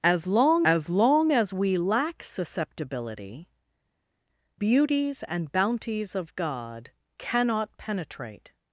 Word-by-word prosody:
As 175 Hz, 0 st, +4 dB
long 275 Hz, -, +4 dB
as 165 Hz, -1 st, +3 dB
long 275 Hz, -, +4 dB
as 225 Hz, -9 st, +2 dB
we 190 Hz, -1 st, +1 dB
lack 225 Hz, -, 0 dB
susceptibility, 135 Hz, -, -7 dB, 1.1 s
beauties 285 Hz, +5 st, +1 dB
and 165 Hz, -3 st, -5 dB
bounties 215 Hz, 0 st, -1 dB
of 180 Hz, -4 st, -6 dB
God 120 Hz, -8 st, -6 dB, 0.3 s
cannot 225 Hz, -3 st, -1 dB
penetrate. 150 Hz, -, -8 dB
190 Hz, 105 wpm, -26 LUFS, 160-235 Hz, 1.1 s, As